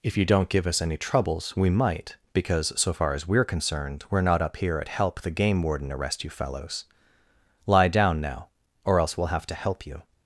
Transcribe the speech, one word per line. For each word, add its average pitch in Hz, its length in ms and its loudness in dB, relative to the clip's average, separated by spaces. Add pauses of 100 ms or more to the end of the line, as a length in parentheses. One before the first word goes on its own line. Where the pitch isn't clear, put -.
"If 101 140 -2
you 98 80 4
don't 95 240 4
give 92 160 2
us 87 160 0
any 80 160 -2
troubles, 82 580 -2
we 95 140 4
might; 90 460 0 (180)
because 85 420 0
so - 160 0
far 76 220 -2
as 73 140 -6
we're 113 180 4
concerned 73 640 -6
we're 98 120 2
not 87 200 4
up 80 160 -4
here 85 220 -2
at - 80 -8
help - 340 -4
the - 80 -4
game 98 320 2
warden 73 300 -2
arrest 69 320 -6
you - 60 -10
fellows. - 560 -8 (840)
Lie 95 200 6
down 90 320 4
now, 71 280 -8 (360)
or 95 160 4
else 80 180 0
we'll 87 100 -2
have 80 200 -4
to - 80 -8
help - 300 -4
you!" 71 160 -12 (240)